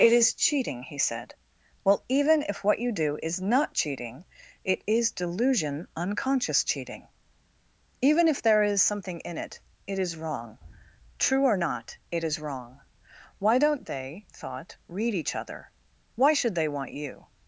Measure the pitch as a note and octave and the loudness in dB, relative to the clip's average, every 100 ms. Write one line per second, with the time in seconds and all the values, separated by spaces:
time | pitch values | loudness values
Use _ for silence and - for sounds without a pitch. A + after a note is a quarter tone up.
0 | A#3 A#3+ A#3 - - D4 G3+ B2 - C#3+ | 6 6 4 0 0 0 -2 -6 -8 -4
1 | - A#2 A#2 - _ _ _ _ G3 G3+ | -4 -4 -8 -16 _ _ _ _ 2 2
2 | - C4+ C#4+ D#4 - G3 G3 - A#3+ F#3+ | 2 2 4 4 2 -2 0 2 0 0
3 | D3+ D3 E3 F3 F#3 B3 D4+ - D#3 C3+ | 0 0 -4 -4 2 2 2 -2 -4 -6
4 | A#2+ B2+ - - - _ F#3+ F#3 - A3+ | -8 -12 -18 -20 -20 _ -4 -2 2 2
5 | A3+ - F3 F3+ B3+ B3 D3+ C#3+ F3 - | 2 -2 -4 2 2 2 -2 -4 -6 -4
6 | F#3 G#3 C4 C4+ - C#3+ - C#3+ B2+ G#2+ | -2 -2 0 0 0 -2 -2 -4 -6 -10
7 | - _ _ _ _ _ _ _ _ _ | -14 _ _ _ _ _ _ _ _ _
8 | C4+ D#4 E4 C#4 A3+ G#3+ G#3 G3+ - G#3 | 4 6 4 4 4 4 4 2 0 -2
9 | F#3+ F3 F3 D#3+ G#2 - _ _ - G3 | -6 -8 -6 -6 -6 -10 _ _ -6 -2
10 | F3+ E3 D#3+ B2+ A#2 - - - - _ | -2 -4 -4 -4 -6 -14 -20 -20 -20 _
11 | - _ - C4+ C4+ F#3+ D#3+ A#2+ - - | -20 _ 0 2 4 2 0 -2 -8 -20
12 | _ E3+ D#3+ D3+ D3+ C3 A#2+ C3 _ _ | _ -4 -2 -4 -6 -6 -10 -18 _ _
13 | _ - - _ G3+ B3+ D4 D4+ - C#3 | _ -20 -20 _ 2 4 4 2 -4 -6
14 | C3 F3 - - C#3+ B2+ F3 - - F3+ | -6 -12 -16 -12 -8 -8 -10 -18 -10 -2
15 | A#3 G3+ - B2 A2+ - - _ _ _ | -2 -2 -2 -6 -8 -12 -14 _ _ _
16 | _ - C#4 D4+ A#3+ E3+ D#3 C#3+ C3+ C#3 | _ 2 2 4 0 0 0 -2 -6 -6
17 | D3 G2+ - _ | -8 -10 -18 _